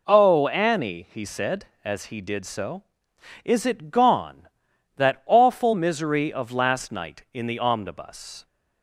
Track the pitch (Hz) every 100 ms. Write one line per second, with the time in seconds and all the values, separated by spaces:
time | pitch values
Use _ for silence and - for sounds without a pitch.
0 | - 208 202 165 139 151 220 220 113 85
1 | 87 113 101 - 104 196 - _ 104 104
2 | - 110 95 101 98 - 101 180 _ _
3 | _ _ - - - 226 254 226 156 240
4 | 247 139 78 69 _ _ _ _ _ -
5 | 135 - - 226 247 - 233 208 170 151
6 | 160 147 151 131 117 123 127 131 - 98
7 | 82 71 _ 127 117 117 120 113 92 73
8 | - - - - _ _ _ _